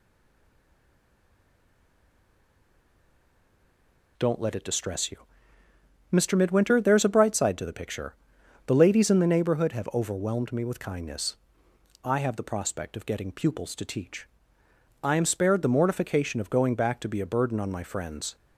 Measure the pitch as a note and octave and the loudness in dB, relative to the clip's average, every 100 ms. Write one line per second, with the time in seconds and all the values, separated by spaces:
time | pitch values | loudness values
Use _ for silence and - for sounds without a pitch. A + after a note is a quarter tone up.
0 | _ _ _ _ _ _ _ _ _ _ | _ _ _ _ _ _ _ _ _ _
1 | _ _ _ _ _ _ _ _ _ _ | _ _ _ _ _ _ _ _ _ _
2 | _ _ _ _ _ _ _ _ _ _ | _ _ _ _ _ _ _ _ _ _
3 | _ _ _ _ _ _ _ _ _ _ | _ _ _ _ _ _ _ _ _ _
4 | _ _ A#2+ - A2 F#2+ - - - E2 | _ _ -2 0 -4 -6 -6 -6 -6 -6
5 | - - - _ _ _ _ _ _ _ | -8 -10 -20 _ _ _ _ _ _ _
6 | _ F3+ - F#3+ F#3 F#3+ G3+ A#3+ G3+ G#3 | _ 0 2 2 2 2 4 4 6 4
7 | G#3 A3 G#3+ - A2+ F2+ E2+ - F2 - | 6 4 4 4 0 0 -8 -8 -12 -10
8 | C#2+ - _ _ _ _ - C3 E3+ G#3+ | -10 -12 _ _ _ _ 0 6 6 6
9 | G#3 F#3+ E3+ E3+ E3+ D3+ D#3+ A#2+ F#2+ A#2+ | 4 4 6 2 2 0 -2 -4 -4 -4
10 | G#2+ G2 G#2+ A#2 A#2+ A#2 A#2+ A#2+ - F2+ | -2 -4 -2 -4 -4 -4 -6 -8 -8 -8
11 | D#2+ D2 - - _ _ _ _ _ - | -8 -8 -8 -10 _ _ _ _ _ -10
12 | B2 C#3 C#3 A#2 - G#2 F#2+ - D#2+ G#2+ | -2 -2 -2 -4 -6 -6 -6 -8 -10 -10
13 | - G#2+ F#2+ - E3 - F2 - G2+ A2 | -6 -6 -6 -2 -2 -2 -10 -10 -8 -8
14 | F#2 - - _ _ _ _ _ _ _ | -10 -16 -18 _ _ _ _ _ _ _
15 | C#3 D#3 E3 - F3+ G3 C#3 B2+ F3 - | -2 0 0 0 2 2 2 4 2 0
16 | F3 D3+ C#3+ A#2+ G2+ B2+ C3 A#2 A#2 B2 | 0 0 0 -4 0 2 2 2 0 -2
17 | A2 G2+ F#2 A#2 B2 A2 G2 F2+ F2 G2 | -4 -4 -2 0 0 0 -2 -4 -6 -6
18 | E2+ D2+ - - _ | -6 -8 -10 -12 _